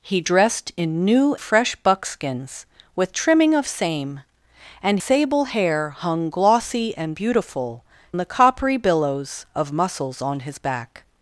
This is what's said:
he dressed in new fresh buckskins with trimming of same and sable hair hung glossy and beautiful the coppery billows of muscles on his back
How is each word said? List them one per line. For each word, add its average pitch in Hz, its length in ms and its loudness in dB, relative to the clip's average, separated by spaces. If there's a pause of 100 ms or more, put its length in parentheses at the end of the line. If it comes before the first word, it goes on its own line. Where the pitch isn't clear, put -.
he 190 200 -2
dressed 190 540 2
in 165 300 -2
new 262 340 4
fresh - 360 0
buckskins 135 880 -4 (300)
with 185 180 -2
trimming 320 420 4
of 294 120 0
same 143 540 -4 (600)
and 202 180 2
sable 285 480 2
hair 170 440 0
hung 165 400 -2
glossy 226 680 2
and 160 180 -6
beautiful 156 720 -4 (320)
the 175 80 -2
coppery 262 520 4
billows 147 760 -2
of 143 180 -4
muscles 151 500 -4
on 139 180 -4
his 135 180 -12
back 123 460 -8 (180)